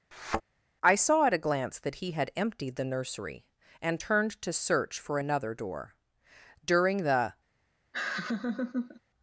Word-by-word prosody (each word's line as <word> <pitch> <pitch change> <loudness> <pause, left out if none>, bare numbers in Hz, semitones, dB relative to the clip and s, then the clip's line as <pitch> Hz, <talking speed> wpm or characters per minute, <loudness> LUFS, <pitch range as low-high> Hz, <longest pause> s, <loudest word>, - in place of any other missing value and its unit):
I 180 +2 +9
saw 305 +7 +6
at 250 - +5
a - - +3
glance 145 -5 -2
that 140 -1 -5
he 180 +5 -6
had 140 -5 -2
emptied 175 - -3
the 135 - -2
nursery, 130 0 -6 0.3
and 165 0 -1
turned 210 +4 +1
to 175 - -4
search 165 - +1
for 145 -1 -3
another 140 -6 -1
door. - - -8 0.7
During 185 +2 +4
the 130 -4 +2
160 Hz, 130 wpm, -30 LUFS, 135-190 Hz, 0.7 s, I